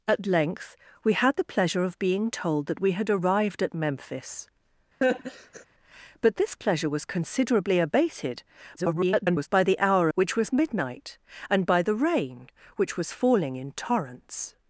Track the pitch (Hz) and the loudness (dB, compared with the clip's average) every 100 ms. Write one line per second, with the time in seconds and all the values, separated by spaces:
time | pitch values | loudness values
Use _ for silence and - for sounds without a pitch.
0 | - 214 196 180 151 - - - - - | 0 0 2 2 2 -4 -12 -20 -20 -4
1 | 220 214 254 - - - 180 185 180 - | 0 4 2 2 -2 0 0 0 -2 -2
2 | 185 190 226 - 175 151 147 - 190 180 | -2 0 -2 -2 -2 0 -2 0 0 0
3 | 220 202 180 196 208 - 190 165 156 135 | -2 0 2 2 0 -2 -4 -2 -2 -2
4 | - 131 - - - _ _ _ _ _ | -8 -12 -10 -16 -18 _ _ _ _ _
5 | 254 - 262 - - - - _ _ - | 0 0 -8 -16 -20 -20 -20 _ _ -20
6 | - - 226 - 415 - 220 160 156 147 | -20 0 0 2 -4 -2 0 0 0 -4
7 | - 180 165 - 254 233 180 180 160 240 | -4 -6 -4 -2 2 2 4 2 4 2
8 | 330 - 135 120 _ - - - 175 160 | 0 -2 -8 -8 _ -20 -20 -4 -2 0
9 | 180 202 180 170 - 190 190 185 196 196 | 2 2 2 0 2 2 4 2 4 4
10 | 165 165 190 233 220 254 320 202 131 127 | 4 2 0 0 0 0 0 0 -4 -6
11 | - - _ - - 196 180 175 175 214 | -16 -20 _ -18 0 0 4 2 2 0
12 | 311 320 135 127 123 _ - - 196 - | 0 0 -2 -8 -20 _ -16 -2 -2 -2
13 | 165 - 254 233 143 131 135 - - 240 | -6 0 2 2 0 -6 -8 -10 -2 -2
14 | 135 123 _ - - _ | -2 -12 _ -12 -12 _